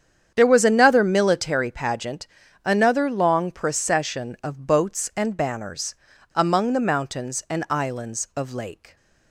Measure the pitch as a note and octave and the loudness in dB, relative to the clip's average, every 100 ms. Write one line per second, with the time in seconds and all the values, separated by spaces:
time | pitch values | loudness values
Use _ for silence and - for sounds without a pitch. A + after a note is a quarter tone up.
0 | _ _ _ - A#3+ B3 A3 A3 C4 B3 | _ _ _ 2 6 6 6 6 6 6
1 | G3 G3 G3+ E3+ D#3 C#3 B2 - B2+ A#2 | 4 2 2 0 0 -2 -2 -4 -4 -4
2 | A#2+ C#3 - _ _ _ F3+ G3+ A3+ B3 | -6 -10 -16 _ _ _ -2 2 2 2
3 | C#4+ A3 F3 E3 F3+ - D#3 D3+ - D#3+ | -2 0 2 2 -2 -4 -4 -4 0 0
4 | D3+ C3+ A#2+ - D3 C#3 C3+ D3+ F#3+ - | -2 -8 -10 -10 -12 -10 0 2 2 -6
5 | - - G#3+ F#3 C#3 A#2 G2+ F2 - - | -8 -4 -4 -2 -4 -4 -10 -10 -12 -12
6 | _ _ _ - E3+ F3+ A3+ C4 A3 C#3+ | _ _ _ -2 2 2 0 -2 0 -2
7 | C3+ C#3 B2 B2+ _ E3 D#3 D3 C3+ B2 | -4 -10 -8 -10 _ -8 -4 -4 -4 -6
8 | A#2 A2 - - C3 B2 G#2+ E2 - _ | -10 -10 -10 -8 -8 -8 -10 -14 -20 _
9 | _ _ _ | _ _ _